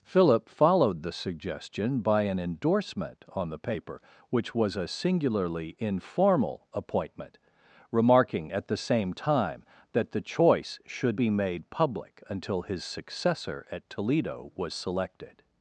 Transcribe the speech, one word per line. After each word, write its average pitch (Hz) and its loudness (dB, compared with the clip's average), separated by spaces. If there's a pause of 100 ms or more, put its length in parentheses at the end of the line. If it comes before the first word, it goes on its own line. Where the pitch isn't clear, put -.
Philip 156 6
followed 147 4
the 85 -4
suggestion 98 -4
by 107 4
an 95 0
endorsement 87 -4 (100)
on 87 -4
the 78 -8
paper, 80 -8 (280)
which 117 -2
was 107 2
a 92 -2
singularly 98 -2
informal 113 0
appointment, 85 -6 (540)
remarking 117 4
at 101 -4
the 107 -2
same 104 -2
time 104 -2 (300)
that 113 0
the 107 -2
choice - 2
should 117 -2
be 117 2
made 98 -2
public 127 -4
until 92 -4
his 87 -6
successor - -6
at 87 -12
Toledo 101 -4
was 85 -6
selected. - -6 (180)